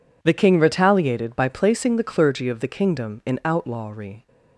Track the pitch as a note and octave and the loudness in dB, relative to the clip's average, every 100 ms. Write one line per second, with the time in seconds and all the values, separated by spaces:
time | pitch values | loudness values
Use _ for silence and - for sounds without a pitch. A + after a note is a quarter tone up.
0 | _ _ D#3+ E3 G3+ F3+ D#3 E3+ F#3 G3+ | _ _ -2 2 4 6 4 4 4 4
1 | C#3+ A#2 A#2 B2 C3 - G3 A3+ B3+ A3+ | 2 -2 -4 -2 -4 0 0 2 0 -2
2 | A3 - D3+ C3+ B2 A2+ B2+ - G3 C#3+ | -2 2 2 2 -6 -4 -8 -2 -2 -2
3 | A2+ G#2+ - B2+ D#3+ E3 C3+ A#2 G#2+ G#2+ | -6 -8 -6 -4 -2 -4 -4 -8 -8 -10
4 | G2+ G#2+ _ _ _ | -12 -14 _ _ _